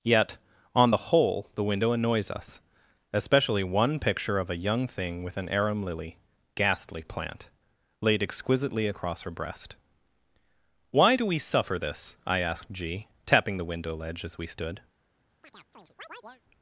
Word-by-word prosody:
Yet 115 -2 +4 0.4
on 125 -1 +8
the 105 -3 +1
whole 165 -11 +3
the 105 - -2
window 105 +3 +2
annoys 115 -3 +1
us, - - -9 0.5
especially 110 -1 +4
one 105 +11 +2
picture 100 -6 0
of 95 - -3
a 85 - -3
young 105 +8 0
thing 90 -6 -6
with 90 +1 -9
an 95 -3 -5
arum 105 +1 +1
lily 80 -2 -8 0.4
(ghastly 80 - 0
plant!) - - -9 0.5
laid 110 -1 +3
exquisitely 130 0 0
across 90 -4 -5
her - - -8
breast. 85 - -9 1.2
"Why 190 - +8
do 240 - 0
we 180 -6 +1
suffer 150 - +2
this?" - - -5
I 95 0 +2
asked 85 +4 -4
G, 90 +3 -7 0.2
tapping 100 - +5
the 85 -2 -6
window 85 -1 -5
ledge 80 +2 -8
as 85 +2 -12
we 85 0 -7
stood. 80 0 -8
100 Hz, 150 wpm, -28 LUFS, 85-115 Hz, 1.2 s, on